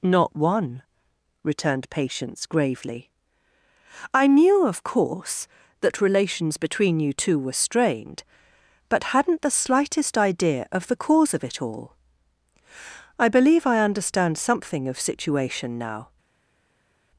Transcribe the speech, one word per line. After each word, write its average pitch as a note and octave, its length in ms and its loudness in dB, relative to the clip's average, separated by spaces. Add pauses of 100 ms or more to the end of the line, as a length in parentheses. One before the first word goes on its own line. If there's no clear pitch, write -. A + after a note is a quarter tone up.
"Not F3+ 320 2
one," D3+ 480 -2 (600)
returned C#3+ 460 -2
Patience - 560 -8
gravely. C3+ 640 -4 (1000)
"I C4+ 140 4
knew, E4+ 380 6
of F3+ 180 -2
course, - 640 -2 (340)
that - 180 0
relations G3 580 0
between E3 420 0
you D3 120 0
two D#3+ 280 0
were C3 140 -6
strained, E3 720 -2 (640)
but - 180 0 (100)
hadn't D#4+ 260 2
the C#4+ 100 -2
slightest - 680 0
idea F3 540 0
of F#3 160 -4
the B3 80 -2
cause D#4 380 2
of - 100 -4
it - 180 -10
all. A2+ 340 -10 (1200)
I A#3 120 4
believe C#4 380 6
I A#3 120 4
understand F#3+ 580 0
something - 500 -2
of B2+ 120 -6
situation C3+ 760 -4
now." A2+ 340 -10 (1080)